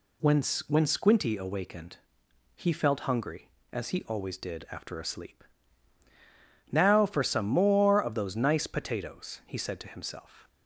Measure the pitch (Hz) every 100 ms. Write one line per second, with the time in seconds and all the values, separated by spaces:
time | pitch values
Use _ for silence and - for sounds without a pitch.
0 | _ _ 147 147 - - - 147 156 -
1 | 202 226 120 101 95 98 90 87 85 -
2 | _ _ _ _ _ _ 175 160 151 139
3 | - 123 95 85 _ _ _ - 117 180
4 | - 110 95 92 92 82 - 78 - 85
5 | 80 - 87 _ - _ _ _ _ _
6 | _ _ - _ _ _ _ 147 190 214
7 | 208 151 131 120 101 143 202 202 202 202
8 | - 110 98 101 135 156 - 156 - 110
9 | 82 - - - _ 113 - 95 - -
10 | - - - - - _